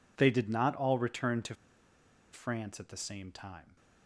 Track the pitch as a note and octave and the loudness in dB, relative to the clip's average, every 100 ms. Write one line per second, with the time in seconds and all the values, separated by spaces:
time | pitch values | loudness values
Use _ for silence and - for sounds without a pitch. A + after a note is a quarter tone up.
0 | _ - C#3 A#2+ G#2 A2+ C3 - C3+ C3 | _ 4 6 6 2 2 2 2 2 2
1 | A#2+ - B2+ A#2+ - - _ _ _ _ | 0 0 0 0 -4 -12 _ _ _ _
2 | _ _ _ - - A2+ G#2+ - G2+ F#2+ | _ _ _ -10 -6 -4 -6 -12 -12 -10
3 | - G2+ F#2 - G2 F2 D2 - _ _ | -10 -10 -12 -12 -14 -16 -18 -20 _ _